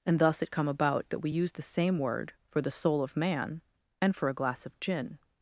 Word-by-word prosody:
And 170 -2 +4
thus 160 -1 +5
it 160 - -2
come 155 -2 0
about 145 0 +1
that - - -3
we 155 - -2
use 165 +2 0
the 155 - -9
same 175 +3 +2
word 135 - -2 0.2
for 150 - +1
the 135 - -2
soul 150 0 +2
of 135 +4 -4
man 160 -1 -1 0.4
and 190 0 +4
for 140 -6 +1
a - - -2
glass 125 -1 -2
of - - -14
gin. 185 0 -3
155 Hz, 245 wpm, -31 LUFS, 145-175 Hz, 0.4 s, thus